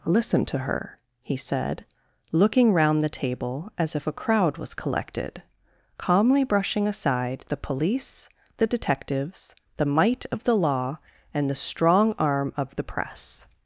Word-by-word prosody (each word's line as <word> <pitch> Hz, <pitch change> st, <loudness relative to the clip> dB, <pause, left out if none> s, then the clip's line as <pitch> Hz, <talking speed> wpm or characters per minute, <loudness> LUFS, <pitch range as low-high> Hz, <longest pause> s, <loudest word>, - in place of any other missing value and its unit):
"Listen 215 Hz, +8 st, +3 dB
to -, -, -2 dB
her," 130 Hz, 0 st, -4 dB, 0.2 s
he 135 Hz, +1 st, -4 dB
said, 130 Hz, -, -2 dB, 0.5 s
looking 215 Hz, +6 st, +5 dB
round 155 Hz, -2 st, +4 dB
the 155 Hz, -, -1 dB
table 130 Hz, -, -4 dB
as 160 Hz, -3 st, 0 dB
if 150 Hz, 0 st, -4 dB
a 155 Hz, -, -3 dB
crowd 195 Hz, -10 st, +2 dB
was -, -, -2 dB
collected, -, -, -5 dB, 0.6 s
"calmly 235 Hz, +10 st, +4 dB
brushing 205 Hz, -3 st, +1 dB
aside 130 Hz, -11 st, -1 dB
the 145 Hz, -, -2 dB
police, 155 Hz, -, -1 dB, 0.3 s
the 225 Hz, -, +4 dB
detectives, 140 Hz, -, -2 dB, 0.2 s
the 150 Hz, -, +1 dB
might 160 Hz, -, +3 dB
of 215 Hz, -, -5 dB
the 240 Hz, -3 st, +3 dB
law 140 Hz, -6 st, 0 dB, 0.4 s
and 145 Hz, -1 st, +1 dB
the -, -, -3 dB
strong 185 Hz, +10 st, +3 dB
arm 140 Hz, -2 st, +1 dB
of 140 Hz, -1 st, -4 dB
the -, -, -2 dB
press." -, -, -5 dB
155 Hz, 150 wpm, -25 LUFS, 140-210 Hz, 0.6 s, looking